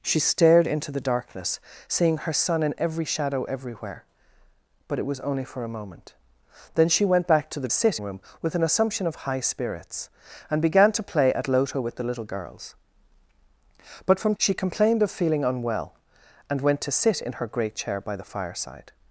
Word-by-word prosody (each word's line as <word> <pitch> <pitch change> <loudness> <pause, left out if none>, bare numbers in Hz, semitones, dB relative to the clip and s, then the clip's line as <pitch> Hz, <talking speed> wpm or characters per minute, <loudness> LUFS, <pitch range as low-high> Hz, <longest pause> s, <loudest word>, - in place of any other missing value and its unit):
She 155 - +2
stared 165 +2 +6
into 150 -2 -3
the 140 0 -4
darkness, 125 -8 -3 0.3
seeing 165 -2 +2
her 160 +1 -4
son 165 0 +2
in 150 -1 0
every 165 0 -2
shadow 140 -4 -1
everywhere; 125 -4 -8 0.8
but - - -3
it - - -2
was 140 -1 -4
only 135 -1 -3
for 130 -2 -8
a 115 0 -7
moment. 105 -5 -12 0.6
Then 160 0 +5
she 185 +5 +5
went 180 -2 +3
back 155 -2 +3
to - - -5
the 130 -2 -4
sit 220 - +3
room 100 -2 -8 0.2
with 165 +1 -2
an 170 - +2
assumption 220 +3 +2
of 165 - -4
high 130 -1 -3
spirits, - - -4 0.4
and 155 0 0
began 195 +6 +6
to 220 - 0
play 145 -9 +2
at 135 - -4
loto 130 +1 +1
with 120 0 -5
the 125 - -5
little 120 -1 -4
girls. 100 -3 -10 1.3
But 190 0 +5
from 215 -1 +2
she 195 - +3
complained 215 +4 +2
of 205 - +3
feeling 155 -5 0
unwell, 120 -3 -2 0.5
and 140 -1 -2
went 145 0 +2
to 145 - -3
sit 215 +3 +3
in 120 - -6
her 120 - -5
great 110 -1 -3
chair 100 -1 -4
by 105 -1 -6
the 95 - -12
fireside. - - -8
145 Hz, 190 wpm, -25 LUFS, 125-170 Hz, 1.3 s, stared